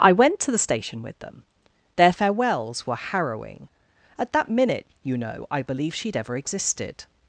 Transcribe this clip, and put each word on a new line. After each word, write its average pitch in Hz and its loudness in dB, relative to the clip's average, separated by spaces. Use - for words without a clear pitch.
I 190 8
went 269 6
to - -2
the 226 0
station 113 -4
with - -14
them: - -18
their 175 8
farewells 202 0
were 123 -2
harrowing. 123 -6
At 233 -2
that 302 0
minute, 226 2
you 127 -2
know, 113 -6
I 143 -2
believe 139 -4
she'd - -6
ever 123 -4
existed!" - -6